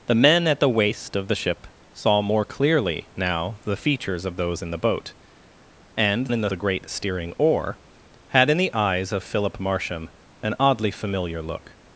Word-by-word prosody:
The 120 - +4
men 160 +8 +7
at 150 -2 +3
the 140 - +5
waist 110 -4 0
of 100 -1 -2
the - - +1
ship - - -3 0.3
saw 105 0 +3
more 105 +1 +1
clearly, 135 - 0
now, 90 +3 -2
the 100 -2 -3
features 110 - -2
of 95 -2 -5
those 85 -1 -3
in 85 - -7
the 85 - -4
boat, - - -1 0.8
and 110 +4 +2
in 115 -2 0
the 105 - 0
the 95 - -3
great 95 0 -2
steering 90 -3 -4
oar - - +2 0.5
had 130 +1 +6
in 150 - +4
the 185 - +2
eyes 95 -4 0
of 95 -3 -2
Philip 100 -1 -2
Marsham 95 -4 -3 0.3
an 110 +1 -1
oddly 120 -7 +3
familiar 90 -5 -4
look. 80 +1 -10
100 Hz, 185 wpm, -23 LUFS, 90-120 Hz, 0.8 s, men